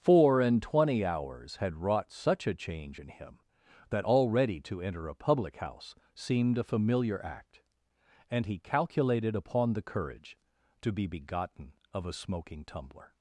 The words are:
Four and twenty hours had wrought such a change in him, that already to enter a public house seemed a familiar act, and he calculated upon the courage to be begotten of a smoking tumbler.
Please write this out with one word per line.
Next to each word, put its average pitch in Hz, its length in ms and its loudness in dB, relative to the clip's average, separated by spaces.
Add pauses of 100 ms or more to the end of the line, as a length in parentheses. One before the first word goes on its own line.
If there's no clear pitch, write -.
Four 147 400 8
and 120 220 4
twenty 143 420 2
hours 71 520 -6
had 85 260 -4
wrought 101 280 0
such - 360 0
a 98 80 -2
change 76 460 -10
in 71 100 -16
him, 64 320 -18 (480)
that 107 160 -2
already 117 580 2
to 95 180 -8
enter 87 280 -6
a 73 80 -8
public 143 420 0
house - 380 -12 (180)
seemed 120 460 0
a 117 40 -4
familiar 113 640 0
act, - 380 -14 (680)
and 120 160 -2
he 101 140 -6
calculated 127 760 0
upon 120 380 0
the 107 80 -2
courage 69 560 -8 (460)
to 117 100 -2
be 98 140 -2
begotten 80 640 -8 (220)
of 92 100 -4
a 90 80 -6
smoking 82 500 -8
tumbler. - 580 -14